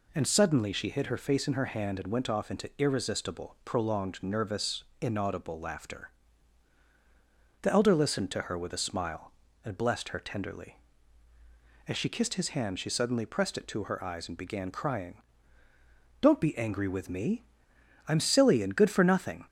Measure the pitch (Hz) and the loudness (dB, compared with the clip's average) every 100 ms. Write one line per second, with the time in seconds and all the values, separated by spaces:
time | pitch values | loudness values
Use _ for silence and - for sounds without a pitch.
0 | _ 160 127 - 208 143 104 95 101 139 | _ -2 2 6 6 6 2 -2 -4 -4
1 | 139 120 - 139 - 135 127 110 101 95 | -2 -4 0 0 2 -2 -2 -2 -2 -4
2 | 92 120 127 107 - 98 - - 143 131 | -2 -2 0 -2 -2 -8 -10 -2 0 0
3 | 107 101 - 85 - - - 123 110 104 | -2 -4 -6 -8 -12 -14 -2 0 0 0
4 | 95 - 95 107 104 104 - - - _ | -2 -6 -2 -2 -2 -2 -4 -6 -12 _
5 | 131 104 101 92 - 80 82 78 - - | -2 0 -2 -2 -6 -8 -8 -10 -12 -14
6 | - _ _ _ _ _ _ _ _ _ | -14 _ _ _ _ _ _ _ _ _
7 | _ _ _ _ _ _ - 190 214 165 | _ _ _ _ _ _ 4 6 6 6
8 | 147 - 95 101 - 87 87 87 - 95 | 4 0 -2 -4 -4 -4 -4 -4 -4 -2
9 | 85 78 - _ _ _ 113 92 117 107 | -4 -6 -14 _ _ _ -12 -2 0 0
10 | - 87 - 101 92 90 90 - _ _ | -4 -8 -6 -6 -6 -8 -14 -20 _ _
11 | _ - - - - - - - - 127 | _ -20 -20 -20 -20 -20 -20 -18 -6 -4
12 | 135 - 226 - 170 143 107 92 104 - | -4 -2 -2 -2 -4 -2 -4 -4 -4 -2
13 | 120 120 107 - 190 - - 110 98 104 | 0 0 -2 -2 -2 -4 -6 -6 -4 -4
14 | 92 85 82 85 92 101 92 - 151 117 | -4 -8 -10 -10 -6 -6 -6 -4 -4 -4
15 | 90 98 _ _ _ - - _ - - | -6 -14 _ _ _ -20 -20 _ -20 -20
16 | _ - 285 311 156 117 113 98 98 92 | _ 4 4 6 2 0 -2 -2 -2 -2
17 | 87 90 127 233 - _ _ _ _ - | -4 -4 -2 -4 -8 _ _ _ _ -14
18 | - 156 - - 269 135 98 98 208 - | 0 0 4 6 8 6 2 4 4 6
19 | 180 185 - 85 - | 6 4 0 -10 -12